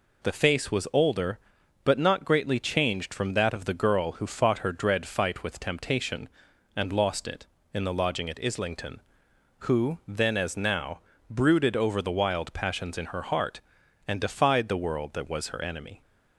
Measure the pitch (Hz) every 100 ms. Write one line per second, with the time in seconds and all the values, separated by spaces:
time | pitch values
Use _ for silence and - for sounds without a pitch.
0 | _ _ - - 151 147 - 101 - 139
1 | 160 98 90 110 _ _ _ _ - 131
2 | 170 196 - 156 131 123 - 156 139 95
3 | - - 95 98 110 92 98 87 107 101
4 | 82 - 104 - 113 104 95 85 104 92
5 | 82 - 95 - 87 - - 87 - 131
6 | - - - _ _ _ _ - 95 101
7 | 101 - - 87 - _ _ 104 95 90
8 | 90 87 85 80 120 113 90 82 80 -
9 | _ _ _ _ _ _ - 123 123 165
10 | - 101 113 104 90 - 104 95 69 -
11 | _ _ _ 113 139 165 135 107 110 101
12 | 92 90 98 87 82 - 95 - 90 87
13 | 85 92 - 156 95 - _ _ _ _
14 | - 98 90 - 143 131 110 92 85 78
15 | 73 - 76 78 - - 87 82 76 -
16 | _ _ _